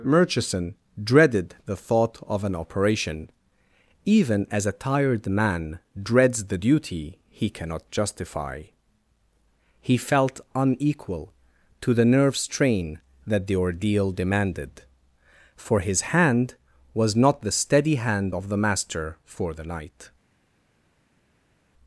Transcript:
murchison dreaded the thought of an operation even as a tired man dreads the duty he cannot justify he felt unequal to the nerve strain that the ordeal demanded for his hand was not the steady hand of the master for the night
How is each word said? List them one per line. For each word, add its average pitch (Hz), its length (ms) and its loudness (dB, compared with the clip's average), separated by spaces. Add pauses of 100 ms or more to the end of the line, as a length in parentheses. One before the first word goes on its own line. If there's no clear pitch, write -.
murchison 127 680 0 (260)
dreaded 117 540 4 (100)
the 101 100 -4
thought 113 420 0 (100)
of 101 160 -4
an 98 120 -4
operation 85 760 -2 (760)
even 139 460 2
as 101 140 -2
a 101 60 0
tired 135 560 -2
man 90 520 -2 (240)
dreads 120 420 2
the 95 140 -6
duty 92 600 -2 (100)
he - 200 -4
cannot 80 420 -10
justify 76 720 -6 (1200)
he 127 160 2
felt 135 440 0 (140)
unequal 131 800 -2 (480)
to 123 140 0
the 117 100 4
nerve 135 320 4
strain 92 640 -2 (280)
that 101 200 -2
the 98 100 0
ordeal 98 540 0
demanded 92 720 -2 (720)
for - 260 0
his 95 200 -2 (120)
hand 127 420 2 (400)
was 110 200 0
not 135 280 4
the 104 80 -2
steady 147 460 0
hand 101 380 -2
of 92 160 -6
the 101 100 -2
master 92 680 -4
for 85 300 -6
the 80 100 -14
night 80 460 -12 (1800)